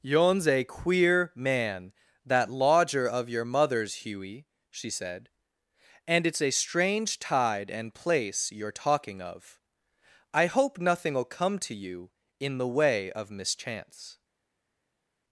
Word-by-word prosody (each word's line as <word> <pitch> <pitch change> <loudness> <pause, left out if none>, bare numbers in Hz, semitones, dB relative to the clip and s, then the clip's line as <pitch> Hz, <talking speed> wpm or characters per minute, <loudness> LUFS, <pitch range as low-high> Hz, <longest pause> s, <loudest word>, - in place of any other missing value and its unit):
"Yon's 170 +6 +3
a 130 -3 +4
queer 175 +4 +2
man, 115 -8 -2 0.3
that 125 -4 +2
lodger 140 +1 +4
of 120 0 -3
your 115 -1 -3
mother's, 125 -4 0
Hughie," 105 +5 -11 0.2
she - - -9
said. 90 0 -7 0.8
"And 170 0 +3
it's 160 -1 0
a 140 -2 +2
strange 195 +10 +1
tide 115 -9 0
and 110 0 -8
place 115 - -1
you're 105 +1 -9
talking 145 -10 -2
of. 90 -1 -15 0.7
I - - +5
hope 270 +6 +1
nothing'll 175 -7 0
come 185 +7 -2
to 150 -10 -6
you 90 -2 -12 0.3
in 135 -1 -5
the 125 - -1
way 125 -7 +2
of 110 -1 -10
mischance." 95 -2 -7
130 Hz, 130 wpm, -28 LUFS, 110-170 Hz, 0.8 s, I